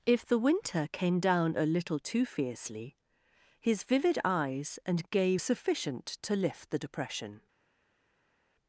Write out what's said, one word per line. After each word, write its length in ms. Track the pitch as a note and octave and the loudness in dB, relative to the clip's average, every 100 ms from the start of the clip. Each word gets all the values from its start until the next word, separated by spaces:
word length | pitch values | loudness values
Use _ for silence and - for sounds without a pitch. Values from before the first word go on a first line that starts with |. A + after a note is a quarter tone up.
| - | 4
If 180 | A#3+ | 2
the 140 | - A#3+ | 4 2
winter 480 | B3+ F4+ - F3 D3 | 4 2 0 -2 -2
came 280 | - F3 F3+ | 0 2 4
down 360 | F#3 F3+ E3 | 4 4 2
a 80 | D#3+ | 2
little 360 | D#3 E3+ E3+ D3+ | 2 0 -2 -4
too 260 | - A3+ | -2 -2
fiercely, 720 | B3+ - B2+ A2+ - A2 A#2+ _ _ _ _ _ _ _ | -2 -2 -4 -4 -8 -8 -12 _ _ _ _ _ _ _
his 240 | A#3 G#3+ | -2 -2
vivid 340 | - C4 F4 - | 2 2 2 2
eyes 540 | - F3+ C#3 C3+ D3+ - - | 0 0 0 -2 -6 -6 -2
and 220 | E3+ - | -2 0
gay 260 | G3 F#3 F#3 | 0 2 2
sufficient 800 | - B3 - E4 - B2 - - | 0 0 -2 -2 -4 -6 -10 -8
to 120 | - G3+ | -4 0
lift 360 | F3+ - - | -2 -4 -8
the 80 | D3 | -6
depression. 600 | D#3 - B2+ - G#2+ G#2+ _ _ _ _ _ _ _ _ _ _ _ _ | -6 -8 -8 -8 -10 -14 _ _ _ _ _ _ _ _ _ _ _ _